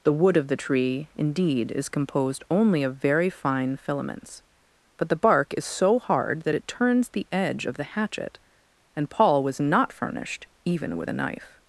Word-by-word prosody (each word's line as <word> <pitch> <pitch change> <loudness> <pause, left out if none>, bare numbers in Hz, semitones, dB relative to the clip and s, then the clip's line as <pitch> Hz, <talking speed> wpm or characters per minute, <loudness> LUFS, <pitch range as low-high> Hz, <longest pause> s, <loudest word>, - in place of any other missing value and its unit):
The 150 - +5
wood 185 +5 +4
of 155 -4 +3
the 135 -2 -1
tree, 130 +2 -1
indeed, 150 -5 0
is 140 - -4
composed 140 -2 -2
only 185 -2 +4
of 130 -1 -2
very 145 +6 +2
fine 135 -5 -2
filaments; 145 0 -7 0.6
but 165 - -3
the 170 - +3
bark 165 -4 +4
is 155 - -4
so 195 +10 +3
hard 160 - 0
that 155 -1 0
it - - -3
turns 245 0 +2
the - - -5
edge 185 0 -1
of 120 - -5
the 145 - -5
hatchet, 215 +6 -5 0.6
and 145 -2 -3
Paul 200 -11 +5
was 135 0 -3
not 150 - +3
furnished - - -7 0.2
even 175 - -2
with 80 - -5
a - - -4
knife. - - -6
150 Hz, 185 wpm, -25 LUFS, 135-185 Hz, 0.6 s, The